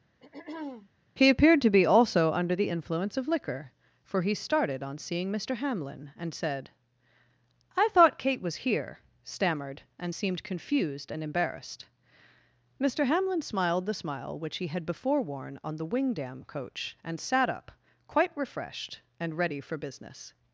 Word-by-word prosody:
He 270 0 +9
appeared 295 +2 +8
to 225 - +6
be 195 -2 +8
also 180 -3 +6
under 175 +2 0
the 205 +2 +1
influence 170 - -3
of 265 - -2
liquor, 150 - -3 0.3
for 190 - -1
he 205 +4 +1
started 140 - 0
on 135 +2 -8
seeing 180 +4 -4
Mister 215 +5 -3
Hamlin, 155 - -5
and 170 -1 -6
said, 140 -4 -4 1.1
"I 405 +4 +5
thought 335 -7 +8
Kate 265 -5 0
was 175 +8 -4
here," - - -1 0.2
stammered, 150 -7 -2 0.2
and 175 -1 -5
seemed 185 -1 -3
confused 175 - -3
and 155 +1 -6
embarrassed. 175 +3 -3 0.9
Mister 280 +2 +1
Hamlin 355 +3 +1
smiled 180 -6 0
the 215 - -1
smile 145 -8 -7
which 155 0 -6
he 180 - -4
had 170 +1 -5
before 265 - 0
worn 140 - -8
on 155 0 -6
the 160 - -5
Wingdam 165 - -3
coach, - - -8
and 165 0 -7
sat 260 +7 +2
up, - - -7 0.4
quite 330 +3 +2
refreshed 280 -3 -7 0.2
and 165 -2 -5
ready 170 -5 -1
for 160 +4 -7
business. 140 -3 -12
180 Hz, 155 wpm, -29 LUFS, 155-260 Hz, 1.1 s, He